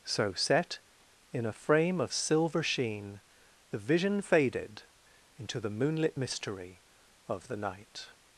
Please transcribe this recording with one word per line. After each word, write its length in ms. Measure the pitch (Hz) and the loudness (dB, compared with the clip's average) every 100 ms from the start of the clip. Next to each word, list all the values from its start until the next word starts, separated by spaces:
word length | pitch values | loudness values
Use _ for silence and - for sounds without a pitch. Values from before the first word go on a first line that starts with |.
So, 300 | - - 104 | -4 0 0
set 460 | 90 - 143 175 - _ _ - _ _ | 0 4 4 2 -8 _ _ -20 _ _
in 140 | - | -4
a 80 | 113 | -4
frame 480 | - - 151 170 180 | -4 4 4 4 0
of 100 | 113 | -2
silver 500 | - - 156 165 165 | -2 2 2 4 0
sheen, 560 | 151 - 120 104 101 101 _ - - _ _ | 0 0 -2 -4 -10 -14 _ -20 -20 _ _
the 60 | 113 | -8
vision 440 | 104 165 196 202 | 2 2 2 0
faded 640 | - 170 127 92 98 107 - _ - - _ - | 4 4 4 0 -8 -14 -20 _ -20 -20 _ -14
into 200 | 104 127 | -8 -6
the 100 | 104 | -4
moonlit 500 | 104 143 160 160 - | 0 0 2 0 0
mystery 640 | 123 - - 95 92 92 _ _ _ _ - | -4 -4 -6 -8 -12 -16 _ _ _ _ -6
of 180 | 98 - | -6 -4
the 100 | 110 | -6
night. 500 | 101 95 110 - - - _ | -6 -8 -14 -16 -16 -20 _